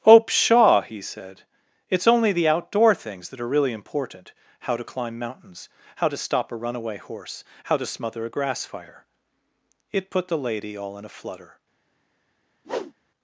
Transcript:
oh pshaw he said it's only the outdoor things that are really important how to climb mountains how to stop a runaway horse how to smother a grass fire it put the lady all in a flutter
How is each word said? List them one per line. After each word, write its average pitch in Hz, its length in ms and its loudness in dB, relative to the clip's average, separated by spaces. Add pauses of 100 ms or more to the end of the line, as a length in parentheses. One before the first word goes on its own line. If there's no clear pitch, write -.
oh 220 140 12
pshaw 220 640 4
he 104 200 -10
said 95 420 -14 (460)
it's 180 180 0
only 233 240 4
the 170 160 0
outdoor 202 480 4
things 95 340 -14
that 120 100 -12
are 120 80 -6
really 139 240 0
important 110 640 -10 (280)
how 123 160 -2
to 120 60 -8
climb 117 340 -8
mountains 120 520 -12 (280)
how 170 100 0
to 147 100 -2
stop - 340 -4
a 123 40 -8
runaway 117 420 -6
horse - 460 -14 (200)
how 160 120 0
to 135 100 -4
smother 117 400 -6
a 117 40 -8
grass 139 360 -4
fire 85 400 -16 (880)
it 190 180 -4
put 185 180 -2
the 165 100 -2
lady 107 380 -4
all 101 220 -8
in 101 60 -14
a 104 60 -16
flutter 92 500 -14 (1600)